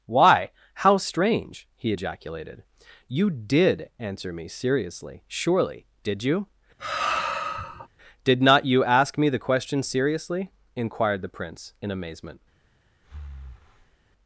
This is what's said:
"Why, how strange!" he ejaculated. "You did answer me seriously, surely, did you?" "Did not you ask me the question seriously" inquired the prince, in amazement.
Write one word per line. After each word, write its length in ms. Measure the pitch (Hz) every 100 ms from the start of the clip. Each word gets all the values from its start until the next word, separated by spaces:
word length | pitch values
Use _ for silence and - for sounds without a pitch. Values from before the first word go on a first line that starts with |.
"Why, 460 | - 120 180 117 92 _ _
how 220 | - 190 196
strange!" 680 | - - 202 151 80 - _ _
he 160 | 113
ejaculated. 720 | 98 90 - 78 80 76 - _ _ - - _
"You 220 | 131 208
did 600 | 135 104 139 180 90 73 -
answer 340 | 110 98 92
me 160 | 85 82
seriously, 720 | - 123 135 90 - 73 67 _
surely, 600 | - - 180 113 64 _ _
did 200 | 104 101
you?" 260 | 123 180 202 _ _ _ - - - - - - - - - - - _ - _
"Did 180 | - 127
not 220 | 131 139
you 200 | 139 123
ask 340 | 117 123 139 -
me 100 | 151
the 100 | 127
question 440 | - 131 - 143
seriously" 720 | 131 131 139 160 - 175 196 _ _ -
inquired 460 | 113 - 107 101
the 60 | 90
prince, 460 | - 85 78 - _
in 80 | 104
amazement. 500 | 95 85 78 - - _ _ _ _ _ _ _ 76 71 67 64 - _ _ _ _ _ _